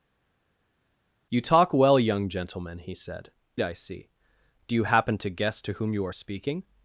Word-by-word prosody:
"You 120 Hz, -, +1 dB
talk 165 Hz, +2 st, +5 dB
well, 135 Hz, 0 st, +7 dB
young 105 Hz, -4 st, +1 dB
gentleman," 90 Hz, -2 st, -8 dB
he 90 Hz, +1 st, -12 dB
said, -, -, -11 dB, 0.3 s
"I -, -, -2 dB
see. -, -, -12 dB, 0.6 s
Do -, -, -6 dB
you 115 Hz, -1 st, +2 dB
happen 115 Hz, 0 st, +3 dB
to 100 Hz, -, -6 dB
guess 105 Hz, +4 st, -3 dB
to 105 Hz, -, -7 dB
whom 110 Hz, 0 st, -4 dB
you 100 Hz, -2 st, -2 dB
are 90 Hz, -, -7 dB
speaking?" 140 Hz, -, -7 dB
110 Hz, 165 wpm, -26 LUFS, 95-120 Hz, 0.6 s, well